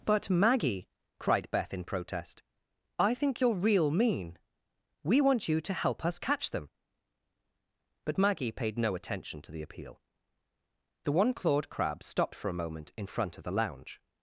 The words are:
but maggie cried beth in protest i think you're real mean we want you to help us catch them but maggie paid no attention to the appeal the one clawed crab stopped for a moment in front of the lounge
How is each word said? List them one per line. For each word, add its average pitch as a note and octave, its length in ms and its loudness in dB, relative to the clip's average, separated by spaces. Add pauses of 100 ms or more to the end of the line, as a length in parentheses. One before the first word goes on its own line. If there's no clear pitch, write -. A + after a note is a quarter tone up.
but G#3 240 0
maggie F3 580 2 (320)
cried G2+ 320 2
beth F#2+ 220 0
in F#2 100 -4
protest - 580 -6 (560)
i G#3 160 4
think C#4 280 0
you're A#3+ 160 4
real F3+ 360 4
mean D3 480 0 (640)
we A#3+ 180 4
want C4+ 280 2
you D#3+ 120 2
to F#3+ 120 -4
help - 320 -2
us F3 140 0
catch - 320 -2
them D2+ 200 -6 (1300)
but D#3 140 0
maggie F#3+ 320 0
paid A2 280 -4
no A2 160 2
attention F2 480 -6
to - 80 -16
the D#2 120 -6
appeal C2+ 380 -12 (1040)
the C#3+ 80 2
one G#3+ 220 4
clawed D3 360 0
crab D#2 340 -2
stopped - 300 -2
for - 140 -6
a F2+ 60 0
moment D#2+ 420 -4
in G#2 100 -6
front F#2+ 320 -4
of D2+ 60 -16
the F2+ 100 -4
lounge F2+ 480 -4 (240)